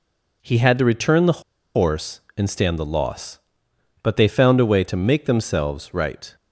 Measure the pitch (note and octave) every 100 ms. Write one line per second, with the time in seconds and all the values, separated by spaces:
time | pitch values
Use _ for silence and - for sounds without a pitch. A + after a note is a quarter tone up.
0 | _ _ _ _ - A#2 B2+ B2+ B2 A2+
1 | - D#3+ F3 D#3 _ _ _ A#2+ E2+ D#2
2 | - - _ - G2+ - F#2+ E2 D2+ D2+
3 | B1+ - - - _ _ _ _ _ _
4 | A#2 A2 G#2+ - B2+ B2+ A#2 G2 F2+ F#2
5 | G2+ D3+ - A#2 - E2+ D2 C#2 - F2
6 | D2 - - _ _